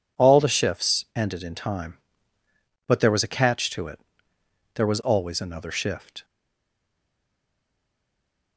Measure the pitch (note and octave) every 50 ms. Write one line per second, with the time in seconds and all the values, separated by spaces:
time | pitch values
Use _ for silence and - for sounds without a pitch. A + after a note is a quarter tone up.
0 | _ _ _ - B2+ C3 C#3 D3 D3 B2 - - - G2+ E2+ - - - - -
1 | - _ _ A#2 A2 G2 F#2 E2+ F2+ E2+ E2+ - - A2 G2+ F#2 E2+ E2 E2 _
2 | _ _ _ _ _ _ _ _ _ _ _ _ _ _ _ _ _ - B2+ -
3 | - A2+ G#2+ G2+ A2 - - - C3 B2 A#2+ - - - - - E2+ D#2 D2+ _
4 | _ _ _ _ _ _ _ _ _ _ _ _ _ _ _ - A2+ G#2 G#2+ G#2+
5 | - C3 A2+ G2 F2 F2 E2+ - G2+ F2+ E2 E2 E2+ E2 - - - G#2 E2+ -
6 | - - _ - - _ _ _ _ _ _ _ _ _ _ _ _ _ _ _
7 | _ _ _ _ _ _ _ _ _ _ _ _ _ _ _ _ _ _ _ _
8 | _ _ _ _ _ _ _ _ _ _ _